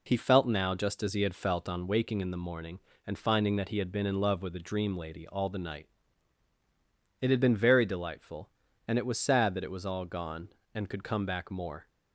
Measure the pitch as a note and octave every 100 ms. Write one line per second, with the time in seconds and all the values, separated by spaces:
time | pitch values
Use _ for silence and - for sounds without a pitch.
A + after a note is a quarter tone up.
0 | - A#2+ - C3 B2+ G#2 F#2+ F#2 G2+ -
1 | G2+ G2+ G2+ - G2 F2 - F2+ F2+ A2
2 | A2 G#2+ F#2 F2+ F2 E2 E2 F#2 _ _
3 | - G#2 A#2 G#2+ G#2 G2+ F#2+ G#2 F#2 G2+
4 | G2+ G2 G2+ F#2+ F#2 F2 E2 G#2+ G#2 F2+
5 | D#2+ D#2+ D#2+ G2 G2 F#2+ E2+ D2+ - _
6 | _ _ _ _ _ _ _ _ _ _
7 | _ _ C3 B2+ B2+ A2 A#2 B2+ G#2+ F#2
8 | E2+ C2+ - D#2 F#2+ _ _ _ - A#2
9 | A#2 - - C3 A2 F#2 - F#2 F#2+ F#2
10 | F2 F2 E2 D#2+ G2+ _ _ G#2+ G2+ G2+
11 | - G#2+ F#2+ F#2 - F#2 F2 D2+ - _
12 | _